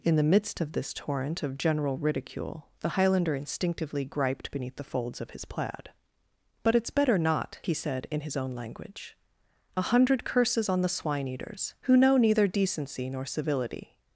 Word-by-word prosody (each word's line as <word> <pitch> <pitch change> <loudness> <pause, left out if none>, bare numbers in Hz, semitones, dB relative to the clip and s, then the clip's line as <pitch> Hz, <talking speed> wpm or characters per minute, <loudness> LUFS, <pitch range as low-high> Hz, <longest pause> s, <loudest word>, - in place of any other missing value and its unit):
In 165 -1 +4
the 150 - +4
midst 195 +5 +3
of 155 -2 -2
this 135 - -3
torrent 145 +4 -4
of 135 -1 -4
general 150 -4 +1
ridicule, 150 +1 -4
the 170 - -1
Highlander 185 -3 +3
instinctively 145 0 -3
griped 135 -1 -2
beneath 130 -2 -7
the 145 - -6
folds 125 -3 -5
of - - -8
his - - -9
plaid. - - -7 0.7
"But 225 - +4
it's 235 -1 +3
better 275 -9 +3
not," 160 -1 0
he 165 - -1
said 140 -4 -3
in 150 -1 -2
his 150 -1 -6
own 130 -2 -3
language. 120 -2 -10 0.6
"A 185 - +2
hundred 250 +5 +4
curses 240 -4 +2
on 185 -1 +2
the 180 - +1
swine 145 -6 -2
eaters, 160 - -6
who 255 - +5
know 265 +1 +7
neither 215 -3 +5
decency 150 -9 -2
nor 135 0 -5
civility!" 140 -4 -3
155 Hz, 180 wpm, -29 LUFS, 135-190 Hz, 0.7 s, know